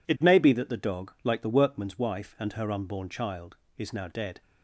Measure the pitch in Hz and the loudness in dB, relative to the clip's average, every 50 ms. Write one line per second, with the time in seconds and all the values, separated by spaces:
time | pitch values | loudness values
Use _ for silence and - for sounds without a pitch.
0 | _ - 156 127 156 175 185 185 151 147 120 117 127 - 127 101 - 85 90 92 | _ -2 0 4 6 6 6 8 8 6 4 4 -2 -6 -6 -4 -4 -4 -4 -4
1 | 95 98 _ _ _ 123 117 110 - 110 113 139 139 139 139 - 101 98 90 - | -8 -12 _ _ _ -2 -2 -2 -4 2 4 4 4 4 0 -6 -8 -8 -6 -4
2 | 120 113 98 98 104 - _ _ 113 104 - 113 110 104 104 98 98 92 101 95 | -4 -4 -4 -6 -8 -12 _ _ -8 -6 -4 -4 -4 -4 -4 -4 -6 -6 -8 -8
3 | 95 90 - - 120 104 95 87 85 85 - _ _ _ _ - 110 - - 104 | -8 -10 -8 -6 -6 -6 -6 -10 -12 -16 -20 _ _ _ _ -12 -10 -8 -8 -8
4 | 95 85 _ 113 107 92 90 - _ _ _ _ | -8 -8 _ -8 -8 -8 -10 -14 _ _ _ _